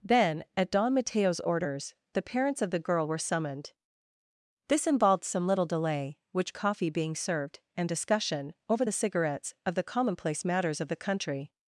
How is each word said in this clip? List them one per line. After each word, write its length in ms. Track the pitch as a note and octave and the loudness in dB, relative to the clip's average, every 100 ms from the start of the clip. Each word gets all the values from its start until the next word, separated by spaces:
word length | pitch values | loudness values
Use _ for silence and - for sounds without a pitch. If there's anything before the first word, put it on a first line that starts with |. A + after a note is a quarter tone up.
Then, 400 | - B3 F#3 D#3 - - | 4 4 4 0 -4 -2
at 140 | F#3 | 2
Don 220 | G3+ A#3 | 2 4
Mateo's 460 | C4+ A#3+ A3 F#3+ E3+ | 2 2 2 2 2
orders, 540 | - E3+ E3+ C#3 - _ _ | 0 0 0 -4 -8 _ _
the 80 | F#3+ | -4
parents 400 | - B3 C#4 C#4 | -2 0 0 0
of 100 | F#3+ | -2
the 80 | E3+ | -2
girl 280 | D#3+ E3+ D#3 | 0 0 0
were 100 | D#3+ | -2
summoned. 560 | - E3+ D3+ C#3 - _ _ _ _ _ _ _ _ _ - | -2 -2 -2 -6 -12 _ _ _ _ _ _ _ _ _ 0
This 200 | D4+ E4 | 2 4
involved 360 | C4+ G3+ F#3+ | 6 6 6
some 240 | - F#3 F3+ | 2 -2 2
little 180 | F#3+ | 2
delay, 520 | E3+ E3 D#3+ D3 C#3 - _ | 2 0 0 -2 -4 -10 _
which 220 | F#3 F3+ | -2 -2
coffee 360 | - G3+ G#3 E3+ | -2 -2 0 -2
being 260 | D#3+ D#3+ D#3+ | 0 -2 -4
served, 440 | - E3 C#3+ - _ - | -2 -2 -4 -10 _ -4
and 120 | F3 | -4
discussion, 680 | E3 - G#3+ - D3 C#3 - - | -4 0 0 0 -4 -6 -12 -2
over 160 | A3+ | 0
the 80 | A#3+ | 0
cigarettes, 640 | - G#3+ F3 D#3+ C#3+ - - | 0 -2 0 0 -2 -8 -8
of 100 | - | -4
the 80 | F3 | -4
commonplace 640 | - B3 B3+ F3+ D#3+ D3+ | -2 0 0 0 -4 -2
matters 340 | F3+ F3+ F3+ D3+ | -2 0 -2 -2
of 60 | D3+ | -4
the 80 | |
country. 560 | E3 - G3 - C#3 C#3 _ | -4 -4 -4 -4 -6 -8 _